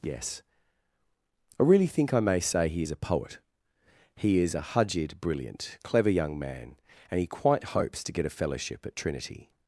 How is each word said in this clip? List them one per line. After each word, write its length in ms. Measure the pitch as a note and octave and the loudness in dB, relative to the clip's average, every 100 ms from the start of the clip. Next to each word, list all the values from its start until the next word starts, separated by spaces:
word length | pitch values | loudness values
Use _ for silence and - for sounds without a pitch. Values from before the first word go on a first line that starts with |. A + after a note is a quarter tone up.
"Yes. 400 | - B1+ - - _ _ _ _ _ _ _ _ _ _ _ - | -6 -6 -8 -10 _ _ _ _ _ _ _ _ _ _ _ 2
I 40 | |
really 240 | D3 G3 F3+ | 6 6 6
think 260 | - C#3+ | 2 2
I 60 | B2 | 4
may 200 | G#2 F#2 | 4 2
say 300 | - F2 E2 | 2 2 2
he 140 | E2+ | 0
is 100 | D#2 | -4
a 40 | D2+ | -4
poet. 440 | - E2+ - - _ _ _ _ _ _ _ - | -2 -2 -2 -16 _ _ _ _ _ _ _ -2
He 240 | G#2+ F#2 | 2 4
is 160 | F2 D#2+ | 2 -2
a 60 | |
hajid 580 | - A#2 G#2+ F2 D#2 - | -2 0 2 0 -4 -4
brilliant, 580 | E2+ D2 A#1+ - - - | -4 -4 -6 -12 -14 -14
clever 260 | - A#2 G#2 | 2 2 4
young 300 | F2+ D2+ D2+ | 2 -2 -4
man, 360 | C2+ C2 A#1+ C2+ _ - - | -8 -10 -14 -18 _ -20 -4
and 80 | F2+ | -2
he 80 | F2+ | -2
quite 480 | - C#3+ C#3+ - - | 2 2 2 0 -2
hopes 280 | - - | -2 -6
to 80 | - | -6
get 140 | E2+ D2 | -4 -4
a 40 | |
fellowship 560 | - D#2 C2+ - - - | -2 -4 -2 -8 -10 -10
at 80 | |
Trinity. 560 | - E2 C2+ - - - _ | -6 -6 -6 -10 -14 -20 _